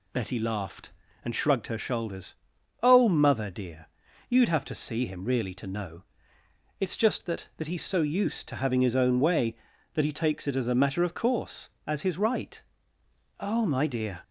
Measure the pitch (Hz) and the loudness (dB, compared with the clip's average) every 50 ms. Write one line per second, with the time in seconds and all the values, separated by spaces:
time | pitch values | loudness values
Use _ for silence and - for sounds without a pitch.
0 | _ _ _ 127 110 - 127 113 110 113 113 107 98 92 - - - - - - | _ _ _ -4 -2 -2 -2 -2 -2 -2 -2 -2 -4 -6 -8 -16 -20 -20 -20 -20
1 | _ _ _ _ - 127 120 - - 147 139 117 - - 117 107 - - 127 117 | _ _ _ _ -6 -4 -4 0 2 2 2 2 2 -4 -6 -6 -2 -2 -2 -2
2 | 117 107 98 95 95 - - _ _ _ _ _ _ _ _ _ - 247 254 254 | -2 -4 -6 -8 -10 -12 -14 _ _ _ _ _ _ _ _ _ 6 6 6 8
3 | 247 214 180 151 147 143 131 110 107 101 87 - 98 87 80 80 80 _ _ _ | 6 4 4 6 6 4 4 2 -2 -6 -6 -6 -8 -8 -10 -14 -18 _ _ _
4 | _ _ _ - - _ 240 254 247 165 170 147 - - 113 - - - 117 113 | _ _ _ -20 -6 _ 2 4 4 4 2 0 -2 -4 -6 -6 -4 -4 -2 -2
5 | 123 95 95 90 95 117 127 120 101 95 90 - - 95 95 104 98 80 82 87 | -2 -2 -4 -4 0 0 2 2 0 -2 -6 -8 -6 -6 -4 -4 -4 -6 -10 -14
6 | - _ _ _ _ _ _ _ _ _ _ _ _ _ _ _ 196 185 - - | -18 _ _ _ _ _ _ _ _ _ _ _ _ _ _ _ -6 -6 -2 0
7 | 226 214 - - - - 165 - - - _ - 160 151 180 170 - - - 180 | 2 0 0 0 -6 -6 -6 -6 -8 -16 _ -8 -6 -4 -4 -6 -4 -2 0 0
8 | 156 147 151 190 208 160 - - - - 117 92 135 131 127 127 127 127 113 131 | 0 0 0 0 0 -2 -2 -6 -12 -10 -6 -2 0 0 2 4 4 4 4 4
9 | 127 127 123 123 131 165 180 151 123 113 - _ _ _ _ _ _ _ _ 160 | 2 4 4 4 2 2 2 2 0 0 -4 _ _ _ _ _ _ _ _ 0
10 | 151 151 147 - 170 156 151 - - 143 123 131 120 120 123 127 139 139 139 170 | 0 0 0 0 0 0 0 0 -4 -2 -2 0 0 2 4 4 2 2 2 0
11 | 175 175 - - - 247 262 175 101 - - - - - _ _ _ - 151 143 | -2 -2 -2 -2 0 0 0 0 -4 -6 -10 -14 -14 -16 _ _ _ -4 -4 -2
12 | - 185 156 165 202 226 262 170 107 - - - _ _ _ _ _ _ _ _ | -2 -2 0 0 0 0 0 -2 -6 -8 -14 -20 _ _ _ _ _ _ _ _
13 | _ _ _ _ _ _ _ - 98 98 110 117 226 180 135 131 147 147 120 113 | _ _ _ _ _ _ _ -8 -6 -2 0 0 2 2 2 2 0 0 0 -2
14 | 110 104 92 87 - _ | -2 -4 -6 -8 -12 _